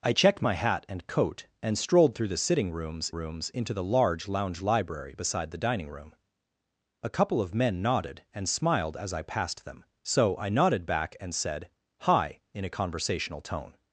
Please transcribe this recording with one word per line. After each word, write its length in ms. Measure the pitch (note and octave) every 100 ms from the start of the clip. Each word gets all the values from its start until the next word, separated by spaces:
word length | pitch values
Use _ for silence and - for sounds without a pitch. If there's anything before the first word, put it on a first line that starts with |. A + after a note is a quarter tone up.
I 100 | A#2+
checked 280 | B2 G3 -
my 140 | B2+
hat 320 | F2+ A#2 F#2+ -
and 160 | F#2
coat 400 | - - F#2 - - _
and 160 | A2+ G#2+
strolled 380 | - F3 D3+
through 140 | A2 G#2+
the 160 | F2
sitting 260 | - E3 F#2
rooms 400 | E2 D#2+ D#2+ -
rooms 400 | E2+ D#2+ D#2+ -
into 240 | A2 A#2+
the 80 | G2
large 440 | F#2 B2 A2 E2 -
lounge 360 | G2 G2 F2
library 520 | G2 A2+ E2+ D2+ C#2
beside 380 | D#2 F#2+ F#2 D#2+
the 140 | E2
dining 240 | A2+ A#2 D2
room. 260 | D2 D2+ _ _ _ _ _ _ _ _ _
A 60 | A2+
couple 320 | - G3 D3+
of 140 | F#2
men 280 | G#2+ B2 F2+
nodded 400 | G#2+ B2 D2 - _
and 160 | G#2 G2
smiled 480 | - E3 C#3+ D#2+ -
as 160 | G2+
I 100 | E2+
passed 420 | D2+ A2 F2 -
them, 200 | - - - _
so 320 | - - A2 F2+
I 120 | G2+
nodded 380 | A2+ F3+ A2 F2
back 300 | E2 D#2+ -
and 160 | F#2
said, 360 | - - D2+ F2 _ _ _
"Hi!" 380 | - D#3 D2+ - _
in 80 | G#2
a 80 | F#2+
conversational 680 | - F#2 E2 - F2 - D2+
tone. 340 | - F2+ B1+ _ _